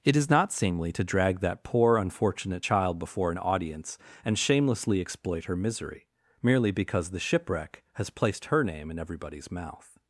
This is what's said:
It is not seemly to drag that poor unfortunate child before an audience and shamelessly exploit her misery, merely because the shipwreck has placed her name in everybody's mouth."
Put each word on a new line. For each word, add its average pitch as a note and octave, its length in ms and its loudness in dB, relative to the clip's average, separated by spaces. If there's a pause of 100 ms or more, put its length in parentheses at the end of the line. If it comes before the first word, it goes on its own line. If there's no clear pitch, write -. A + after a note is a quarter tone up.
It C#3 120 4
is C#3+ 140 2
not D#3 220 6
seemly E2+ 400 0
to G2 120 -2
drag F#2 380 2
that F2+ 220 -2
poor A#2 340 4
unfortunate F#2+ 640 -2
child F#2 380 2
before F2 320 -2
an F2 80 -4
audience F2 580 -4 (280)
and A2 120 0
shamelessly B2+ 640 2
exploit E2+ 440 -6
her F2+ 120 -2
misery, F#2+ 500 -6 (360)
merely A#2+ 280 4
because F2+ 400 -2
the F#2 80 -6
shipwreck F2 640 -2 (100)
has - 160 -6
placed - 360 -2
her D3+ 180 2
name D#2 280 -6
in E2 80 -8
everybody's D#2 500 -10
mouth." - 480 -12 (120)